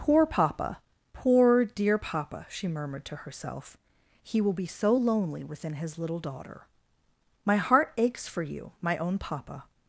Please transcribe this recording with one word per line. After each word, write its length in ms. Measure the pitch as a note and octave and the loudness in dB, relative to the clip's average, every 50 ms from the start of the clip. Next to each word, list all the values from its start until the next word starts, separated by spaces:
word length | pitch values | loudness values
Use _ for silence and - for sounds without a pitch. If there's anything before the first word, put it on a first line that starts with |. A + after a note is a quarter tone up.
| - | 4
"Poor 220 | - D4 D#4 D#4+ | 6 6 6 6
papa! 540 | D#4+ - - E3 D3 - - - - - - _ _ _ _ _ _ - | 4 4 2 2 2 2 -4 -6 -6 -6 -12 _ _ _ _ _ _ -20
poor, 500 | - - B3+ B3 B3 B3 A#3+ A#3+ B3 B3 | -2 2 4 6 8 8 8 6 4 2
dear 360 | G3+ _ - G3+ G#3 G#3+ G#3+ | 0 _ -2 0 2 2 0
papa!" 480 | - - - D#3 D3 - - - - - | -2 -4 -6 -6 -6 -6 -10 -12 -12 -12
she 180 | - - - | -12 -8 -6
murmured 380 | F3 D#3+ D3+ D3 C#3+ C#3 C#3 - | -6 -4 -4 -6 -6 -8 -10 -10
to 120 | - D#3 | -12 -12
herself; 600 | D3 - C#3+ - - - C3+ B2+ C3+ - - - _ _ _ _ _ _ _ _ _ _ | -12 -12 -14 -14 -10 -10 -10 -10 -10 -12 -16 -20 _ _ _ _ _ _ _ _ _ _
"he 180 | - - A3 | -2 0 2
will 100 | G#3 G3+ | 2 2
be 140 | F#3 F3 F#3 | 0 0 -4
so 300 | D#3+ - - - G#3 A#3 | -6 -4 0 2 2 4
lonely 500 | C4 A#3+ A#3 A3+ A3 G3 D#3+ C#3+ D3 C#3 | 4 2 2 2 0 0 -2 -4 -6 -8
within 300 | C#3+ D3+ - - D#3+ D3+ | -10 -10 -8 -8 -8 -6
his 240 | C#3 E3 D#3+ D#3 | -6 -6 -8 -6
little 240 | E3 E3 D#3+ E3 E3+ | -6 -6 -4 -4 -6
daughter. 460 | D#3+ D3 C3+ C3+ - - - - - _ _ _ _ _ _ _ _ _ _ _ _ _ _ _ _ | -6 -8 -10 -10 -14 -14 -16 -18 -20 _ _ _ _ _ _ _ _ _ _ _ _ _ _ _ _
My 140 | G3+ G3+ | 0 0
heart 340 | G#3 E3+ - B3 C#4 D#4 - - | 0 4 4 4 4 4 2 0
aches 280 | - A3+ B3 B3 - - | 0 0 0 0 -4 -16
for 160 | - - F3+ | -10 -8 -8
you, 300 | E3 C#3+ C#3+ C#3+ - - _ _ | -6 -6 -8 -10 -12 -14 _ _
my 160 | - E3+ F3 | -4 -4 -2
own 220 | - E3 F3 F#3+ | -2 -2 -4 -4
papa." 480 | F#3+ - - D#3+ C#3 - - C#3+ C3+ - _ _ _ _ | -4 -4 -6 -8 -8 -8 -12 -16 -16 -16 _ _ _ _